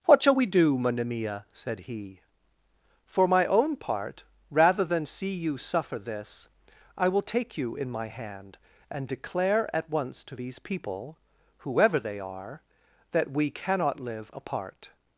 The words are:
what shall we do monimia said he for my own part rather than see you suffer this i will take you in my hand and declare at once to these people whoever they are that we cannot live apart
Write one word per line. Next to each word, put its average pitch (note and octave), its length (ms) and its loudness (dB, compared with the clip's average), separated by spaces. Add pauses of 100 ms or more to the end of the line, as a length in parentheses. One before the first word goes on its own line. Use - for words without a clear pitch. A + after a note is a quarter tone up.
what - 180 8
shall C#4 120 6
we C4 100 4
do E3+ 320 6
monimia A#2+ 760 -2
said A2 280 -8
he G2+ 400 -10 (840)
for F#3 200 4
my F#3 180 6
own C4+ 300 4
part A2 480 -6 (260)
rather F3 340 4
than E3 220 0
see G3 280 -4
you E3 240 -2
suffer D3 420 -4
this G#2+ 480 -8 (500)
i F#3 100 2
will F#3+ 140 0
take - 360 -6
you B2+ 180 -4
in C3+ 140 -6
my A2+ 180 -6
hand G2+ 500 -12 (320)
and C#3 180 -6
declare F#3+ 680 -2
at D#3+ 140 -4
once C#3 360 -4
to - 100 -14
these B2 260 -10
people B2+ 580 -8 (420)
whoever D3+ 400 4
they G#2 200 -4
are F#2+ 440 -10 (480)
that D#3+ 200 0
we C#3+ 200 0
cannot F3+ 500 -2
live A2 320 -8
apart - 580 -8 (260)